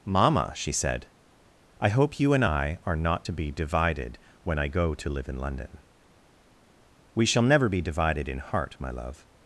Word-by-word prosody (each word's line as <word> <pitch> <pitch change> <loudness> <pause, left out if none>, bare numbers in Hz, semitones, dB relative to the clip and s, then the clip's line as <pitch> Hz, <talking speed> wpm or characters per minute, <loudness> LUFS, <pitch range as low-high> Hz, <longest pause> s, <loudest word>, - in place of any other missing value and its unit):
"Mamma," 95 -2 +4
she - - -4
said, 60 -3 -1 0.7
"I 105 - +3
hope 140 +9 +2
you 145 0 +5
and 135 -3 +5
I 75 -3 0
are 85 - 0
not 80 +2 -1
to - - -5
be 75 -5 -5
divided 80 -4 -1 0.3
when 80 -3 -2
I 75 - 0
go 80 +2 0
to 75 - -7
live 70 -2 -6
in 65 - -7
London." 65 0 -8 1.3
"We 115 0 +3
shall 115 +1 +5
never 130 -1 +6
be 95 -2 -1
divided 80 -4 -1
in 65 0 -6
heart, - - -4
my 65 - -7
love." 60 +5 -12
80 Hz, 185 wpm, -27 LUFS, 70-95 Hz, 1.3 s, never